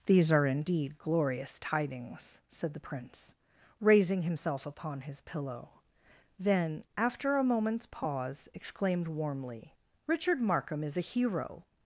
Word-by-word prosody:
"These 180 Hz, -5 st, +7 dB
are 150 Hz, -2 st, +7 dB
indeed 150 Hz, +1 st, 0 dB
glorious 145 Hz, -5 st, -1 dB
tidings!" 135 Hz, -, -4 dB
said -, -, -5 dB
the -, -, -9 dB
Prince, -, -, -10 dB, 0.4 s
raising 200 Hz, -4 st, +7 dB
himself 160 Hz, -4 st, -2 dB
upon 145 Hz, -1 st, -7 dB
his 140 Hz, 0 st, -11 dB
pillow; 135 Hz, -7 st, -8 dB, 0.6 s
then, 180 Hz, -5 st, +2 dB
after 245 Hz, +5 st, +2 dB
a 270 Hz, -, +4 dB
moment's 230 Hz, -2 st, +2 dB
pause, 135 Hz, -1 st, -5 dB
exclaimed 180 Hz, -3 st, -1 dB
warmly, 140 Hz, -5 st, -6 dB, 0.3 s
"Richard 325 Hz, -1 st, +2 dB
Markham 170 Hz, -7 st, +1 dB
is 150 Hz, +1 st, -4 dB
a -, -, +2 dB
hero!" 220 Hz, 0 st, -2 dB
160 Hz, 125 wpm, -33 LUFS, 145-200 Hz, 0.6 s, These